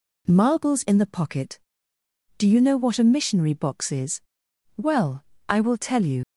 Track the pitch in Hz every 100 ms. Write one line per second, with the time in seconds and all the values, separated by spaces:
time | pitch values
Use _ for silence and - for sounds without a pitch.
0 | _ _ - 175 233 320 294 277 - 202
1 | 202 - 156 139 135 - _ _ _ _
2 | _ _ _ _ 208 233 262 269 247 220
3 | 233 277 - 190 156 147 147 - - 139
4 | 131 - _ _ _ _ _ - 294 294
5 | 156 135 _ - - 208 220 240 - 254
6 | 165 131 127